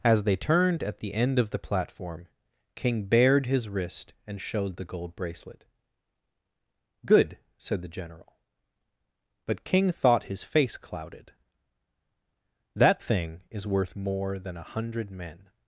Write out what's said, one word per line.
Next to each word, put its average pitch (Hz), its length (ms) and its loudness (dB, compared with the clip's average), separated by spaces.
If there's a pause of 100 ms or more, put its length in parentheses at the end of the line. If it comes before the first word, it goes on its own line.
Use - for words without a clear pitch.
As 113 200 4
they 101 120 2
turned 175 460 0
at 98 160 -6
the 104 160 -6
end 127 240 0
of 113 140 0
the 101 80 -4
platform 85 680 -4 (460)
King 117 300 -2
bared 127 420 4
his 123 240 -2
wrist 92 440 -6 (120)
and 101 140 -8
showed 98 380 -4
the 92 80 -8
gold 87 300 -8
bracelet. - 500 -10 (1400)
"Good!" 113 320 6 (200)
said 95 240 -4
the 85 120 -10
general, 82 440 -12 (1080)
but - 200 -4
King 185 260 4
thought 120 400 4
his 98 100 -6
face - 360 2
clouded. - 560 -12 (1400)
"That 135 300 4
thing 85 480 -2
is 104 180 -6
worth 98 300 0
more 98 420 -4
than 92 180 -8
a 85 140 -12
hundred 113 400 -4
men. 87 380 -12 (200)